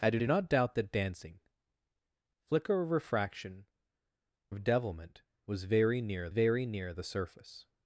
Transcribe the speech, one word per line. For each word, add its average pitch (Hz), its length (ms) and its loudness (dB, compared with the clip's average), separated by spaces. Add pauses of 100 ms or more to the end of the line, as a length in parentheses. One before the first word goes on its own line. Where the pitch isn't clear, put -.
I 110 60 4
do 113 100 2
do 117 100 2
not 175 220 0
doubt 127 280 2
that 107 140 0
dancing 92 500 -4 (1040)
flicker 175 360 0
of 165 100 -2
refraction 101 760 -2 (800)
of 101 160 -10
devilment 104 580 -2 (240)
was 98 160 -4
very 110 380 4
near 92 280 -4
very 113 360 2
near 95 280 -6
the 85 120 -8
surface. - 640 -8 (180)